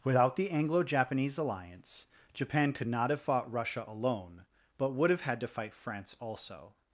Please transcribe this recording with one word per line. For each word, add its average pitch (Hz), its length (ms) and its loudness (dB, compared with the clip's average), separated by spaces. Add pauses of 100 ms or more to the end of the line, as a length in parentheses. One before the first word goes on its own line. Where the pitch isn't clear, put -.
Without 127 320 6
the 190 140 0
Anglo 160 340 2
Japanese 139 540 2
Alliance, 92 680 -6 (280)
Japan 143 400 2
could 131 140 -4
not 120 240 2
have 147 100 0
fought 127 320 0
Russia 117 340 -4
alone, 104 600 -4 (320)
but 135 160 0
would 151 160 4
have 180 120 2
had 123 200 -2
to 123 60 -2
fight 107 260 -6
France 101 460 -10
also. 101 540 -10 (200)